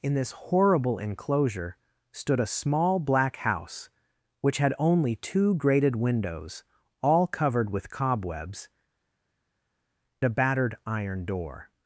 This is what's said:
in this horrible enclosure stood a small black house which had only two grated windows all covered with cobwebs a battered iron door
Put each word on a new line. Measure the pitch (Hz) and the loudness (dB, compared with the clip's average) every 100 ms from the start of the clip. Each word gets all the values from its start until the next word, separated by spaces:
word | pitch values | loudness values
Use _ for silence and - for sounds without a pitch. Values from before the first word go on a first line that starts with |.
in | 143 | 0
this | 139 127 | 0 -2
horrible | - - 180 196 165 123 107 | -8 0 4 4 4 2 -2
enclosure | 107 101 - 143 135 98 87 - _ _ _ | -4 -6 -2 0 0 -2 -8 -10 _ _ _
stood | - - 127 | -8 0 0
a | 110 | 0
small | - 143 147 175 190 | -2 -2 0 2 0
black | 143 131 131 - | 2 2 2 0
house | 117 90 - - - _ _ _ _ _ | -2 -2 -6 -16 -18 _ _ _ _ _
which | 139 - | -2 2
had | 139 - | 0 2
only | 160 175 139 | 2 4 2
two | 110 - 190 202 | -2 -2 0 2
grated | 180 139 139 139 | 2 4 4 4
windows | 117 123 117 98 80 80 - _ _ _ _ | 2 0 0 -2 -6 -10 -16 _ _ _ _
all | 135 165 180 | 2 2 2
covered | - 147 120 104 | 0 0 2 0
with | 98 - | -2 -6
cobwebs | - 135 120 92 78 82 98 - _ _ _ _ _ _ _ _ _ _ _ _ _ _ _ | -4 -2 0 -4 -8 -10 -12 -16 _ _ _ _ _ _ _ _ _ _ _ _ _ _ _
a | 127 | -2
battered | 110 131 131 123 - - | 2 0 2 -2 -4 -6
iron | 110 98 95 90 | -4 -4 -4 -4
door | 92 80 62 - _ | -4 -6 -10 -18 _